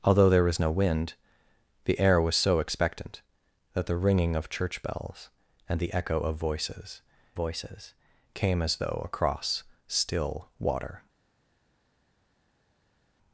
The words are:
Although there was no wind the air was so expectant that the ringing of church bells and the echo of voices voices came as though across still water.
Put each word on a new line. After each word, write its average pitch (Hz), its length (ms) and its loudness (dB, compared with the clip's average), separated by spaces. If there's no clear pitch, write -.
Although 98 260 8
there 90 140 6
was 85 160 2
no 82 120 2
wind 82 420 0
the - 140 0
air 92 220 6
was 82 140 0
so 90 240 2
expectant - 640 -4
that 92 140 -2
the 87 80 0
ringing 87 400 2
of 78 140 -4
church - 340 -6
bells - 460 -10
and 85 120 -2
the 85 140 -2
echo 85 260 -2
of 78 180 -2
voices - 640 -6
voices - 600 -8
came 90 280 0
as 80 140 -2
though - 280 -4
across - 580 -4
still - 600 -4
water. - 440 -4